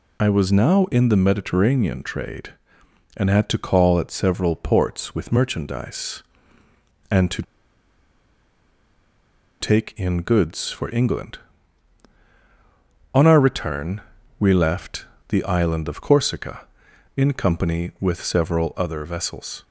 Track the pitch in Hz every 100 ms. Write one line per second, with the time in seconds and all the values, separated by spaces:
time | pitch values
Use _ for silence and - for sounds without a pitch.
0 | _ _ 104 101 95 101 123 196 185 120
1 | 123 101 95 98 - 90 107 139 92 64
2 | - 76 - - - - _ _ _ _
3 | _ - 95 101 107 92 - 92 90 87
4 | - - 95 87 87 80 - 107 67 -
5 | - - - 113 127 - 69 65 60 -
6 | - - _ _ _ _ _ _ _ _
7 | _ 98 90 - - _ _ _ _ _
8 | _ _ _ _ _ _ _ _ _ _
9 | _ _ _ _ _ _ - 110 - -
10 | 90 87 85 113 82 - - - - 117
11 | 123 80 - - _ _ _ _ _ _
12 | _ _ _ _ _ _ _ _ _ _
13 | _ 131 160 160 131 - 80 71 78 101
14 | - - _ _ 101 92 80 85 - -
15 | - _ _ 98 - 90 85 80 78 -
16 | - 143 - - - - - _ _ _
17 | _ - 139 135 92 85 85 85 87 -
18 | 92 85 - 87 85 85 82 - 87 78
19 | 78 85 - - - - _